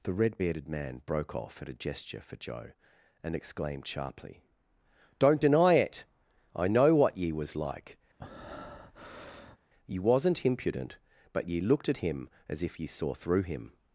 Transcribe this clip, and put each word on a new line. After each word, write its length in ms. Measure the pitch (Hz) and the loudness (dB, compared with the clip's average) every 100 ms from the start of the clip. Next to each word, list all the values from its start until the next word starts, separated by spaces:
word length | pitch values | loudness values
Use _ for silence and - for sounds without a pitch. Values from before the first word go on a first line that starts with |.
The 100 | - | -4
red 260 | 92 113 - | 0 0 0
bearded 320 | 90 78 71 | -2 -2 -6
man 340 | 78 69 64 - | -8 -6 -10 -4
broke 280 | 78 73 | -4 -2
off 260 | 58 55 - | -8 -10 -12
at 80 | 69 | -14
a 60 | |
gesture 460 | 64 73 - - 55 | -8 -8 -8 -10 -14
for 160 | - - | -14 -14
Joe 360 | - 58 57 _ _ _ _ _ | -10 -10 -12 _ _ _ _ _
and 120 | 80 | -6
exclaimed 520 | 82 - - 76 69 - | -6 -6 -6 -6 -6 -8
sharply: 560 | - 67 - - - _ _ _ _ _ _ _ _ | -6 -8 -10 -18 -20 _ _ _ _ _ _ _ _
"Don't 240 | 135 151 | 4 6
deny 340 | 151 156 180 | 6 8 8
it! 300 | 160 101 - - _ _ _ _ | 6 4 -4 -14 _ _ _ _
I 140 | - 90 | -2 2
know 260 | 113 147 | 6 6
what 220 | 160 123 92 | 6 4 2
ye 160 | 87 | -2
was 240 | 78 73 78 | -2 -4 -4
like! 420 | 73 - - - _ _ - - - - - - - - - - - - - - _ _ - | -6 -6 -14 -20 _ _ -18 -16 -16 -14 -14 -18 -20 -20 -20 -18 -18 -18 -20 -20 _ _ -8
Ye 140 | 90 | 0
wasn't 460 | 101 127 175 175 127 | 4 4 4 2 2
impudent, 520 | 127 - 65 64 - _ _ _ | 2 -2 -4 -8 -12 _ _ _
but 160 | - 87 | -6 -2
ye 120 | 85 | -2
looked 260 | 98 143 - | 2 2 2
at 100 | 139 | -2
him 320 | 90 69 62 _ - | -2 -4 -10 _ -10
as 140 | 78 | -6
if 180 | 85 - | -6 -6
ye 60 | 78 | -10
saw 280 | - 73 | -4 -4
through 300 | 64 82 92 | -4 0 0
him. 280 | 87 69 57 _ _ | 0 -8 -10 _ _